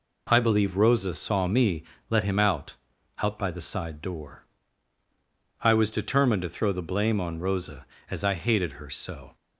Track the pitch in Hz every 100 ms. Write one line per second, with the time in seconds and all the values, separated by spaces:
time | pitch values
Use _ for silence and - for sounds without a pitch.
0 | _ _ - 120 113 104 98 90 113 120
1 | 95 82 - 101 90 113 113 80 - -
2 | _ 113 98 98 104 78 - - _ _
3 | _ - 104 - 95 87 - 101 82 76
4 | 92 85 71 - _ _ _ _ _ _
5 | _ _ _ _ _ _ 117 110 107 -
6 | 104 139 135 101 85 - 107 90 85 95
7 | 110 104 87 80 92 95 82 73 - -
8 | - 87 98 92 95 107 87 - 71 -
9 | - 71 65 _ _